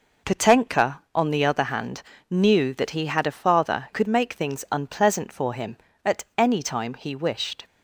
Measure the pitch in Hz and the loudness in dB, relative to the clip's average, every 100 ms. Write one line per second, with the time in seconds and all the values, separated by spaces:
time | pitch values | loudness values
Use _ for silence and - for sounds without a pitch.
0 | _ _ - 190 214 247 240 147 123 143 | _ _ -4 2 6 6 4 0 0 -2
1 | _ 165 156 147 143 147 131 120 117 131 | _ -2 0 2 0 0 -2 -4 -8 -12
2 | - - _ 180 202 202 131 135 - 160 | -16 -20 _ 2 4 4 2 -2 -6 -4
3 | 156 151 151 - 185 170 160 - 127 - | -2 -2 -2 -2 2 2 2 -4 -6 -2
4 | 214 233 240 - 147 139 - 143 143 - | 0 0 -2 -6 -6 -6 -6 -6 -6 2
5 | 208 196 - - 127 120 110 120 _ _ | 2 2 -8 -6 -6 -4 -10 -12 _ _
6 | - - - - 240 214 - 123 113 131 | -6 -4 -6 0 2 0 -4 -6 -6 -8
7 | 147 135 165 110 - - - _ | -12 -6 -6 -4 -8 -10 -18 _